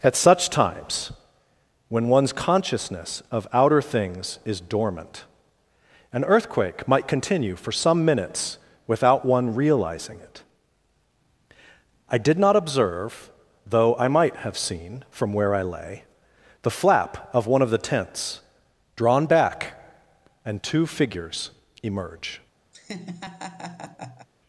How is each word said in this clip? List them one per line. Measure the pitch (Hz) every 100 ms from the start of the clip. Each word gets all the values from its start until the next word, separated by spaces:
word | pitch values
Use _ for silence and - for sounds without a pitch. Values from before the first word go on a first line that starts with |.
At | 131
such | - 175 180 -
times, | 156 101 80 - - - - _ _ _ _ _ _ _
when | 113 117
one's | 131 135
consciousness | - - 185 190 120 - 90 85 - _
of | 113 -
outer | 123 143 151
things | - 120 95 90 92 -
is | - 98
dormant, | 87 107 110 85 82 - - _ _ _ _ _ _ _ _
an | 123
earthquake | 139 208 - - 92 - -
might | 135 -
continue | 139 - 190 110
for | 90 -
some | - 170 170
minutes | 160 131 90 - - - _ _ -
without | 113 127 135
one | 127 127 123
realizing | 113 147 139 85 82 - 107
it. | - - _ _ _ _ _ _ _ _ _ _ _ _ - _ _ _ _
I | 120
did | 123 165
not | 202
observe, | 208 160 135 101 87 104 - - _ _ _ -
though | 113 113 120
I | 123
might | 151 160 -
have | 110 -
seen | - 85 87 123 -
from | - 110
where | 104 101
I | 101
lay, | 92 85 85 98 _ _ _ _ _ _
the | 127
flap | - 190 156 87 - -
of | 123
one | 110 131
of | 127
the | 110
tents | - 127 92 - - - _ _ _ _ _
drawn | - 117 131 151
back | 165 117 - - - - _ _ _ _ _
and | 110 104
two | - 156 165
figures | - 135 90 82 - - _ _ -
emerge. | 113 98 85 82 - - _ _ _ - _ 190 180 175 190 - 180 - 170 175 - - 123 - - _